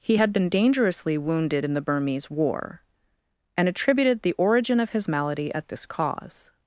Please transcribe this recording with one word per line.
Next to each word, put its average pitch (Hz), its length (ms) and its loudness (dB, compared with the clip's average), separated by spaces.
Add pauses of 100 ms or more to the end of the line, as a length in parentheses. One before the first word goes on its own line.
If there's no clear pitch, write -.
He 220 160 2
had 214 160 4
been 190 160 0
dangerously 196 680 2
wounded 151 480 0
in 147 100 -2
the 147 80 0
Burmese 143 480 -2
war, 151 520 -2 (760)
and 180 120 2
attributed 254 540 2
the 175 120 0
origin 233 440 2
of 233 120 -2
his 214 180 -4
malady 147 440 -2
at 151 160 -6
this - 160 -12
cause. - 680 -6 (140)